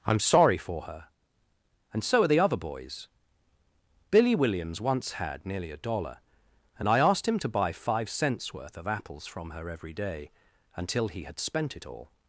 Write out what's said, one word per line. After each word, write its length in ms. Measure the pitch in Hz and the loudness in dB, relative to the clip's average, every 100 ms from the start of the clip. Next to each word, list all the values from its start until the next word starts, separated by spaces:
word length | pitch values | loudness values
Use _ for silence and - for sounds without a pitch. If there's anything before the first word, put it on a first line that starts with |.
I'm 160 | - 110 | 2 2
sorry 380 | - 165 156 90 | 6 8 8 4
for 260 | - 80 | -4 -8
her, 240 | - 80 - _ _ _ _ _ _ _ _ | -8 -14 -16 _ _ _ _ _ _ _ _
and 100 | 110 | -6
so 220 | - 247 | 2 4
are 40 | 170 | 6
the 120 | 151 | 6
other 160 | 185 110 | 4 0
boys. 520 | 80 67 65 - - _ _ _ _ _ _ _ _ _ _ | -4 -10 -12 -16 -18 _ _ _ _ _ _ _ _ _ _
Billy 240 | 208 240 | 6 6
Williams 460 | 214 127 92 82 82 | 4 2 2 -4 -2
once 340 | 120 131 - | 0 0 -2
had 300 | - 82 67 | -6 -6 -6
nearly 260 | 95 98 82 | -6 -6 -6
a 60 | 73 | -8
dollar, 420 | 113 110 76 - _ _ _ _ _ - | -4 -4 -4 -10 _ _ _ _ _ -2
and 100 | 104 | 4
I 120 | 117 | 6
asked 280 | 160 196 - | 6 4 0
him 100 | 226 | -2
to 100 | 113 | -2
buy 240 | 104 92 | 0 -2
five 340 | - - 113 110 | -2 -2 -2 -2
cents' 460 | - 147 117 - | -2 -2 -2 -6
worth 240 | 76 73 - | -12 -12 -8
of 100 | 87 | -6
apples 380 | 107 - 71 - | -6 -8 -14 -12
from 240 | 92 82 | -10 -10
her 180 | 80 85 | -8 -8
every 240 | 82 80 | -8 -10
day 380 | 80 101 80 73 _ _ _ _ | -6 -6 -6 -10 _ _ _ _
until 340 | - 90 123 110 | -8 -4 -2 -2
he 160 | 98 | -6
had 140 | 71 - | -12 -10
spent 380 | - 156 151 - | -6 -4 -4 -8
it 100 | - | -12
all. 260 | 60 58 _ | -14 -16 _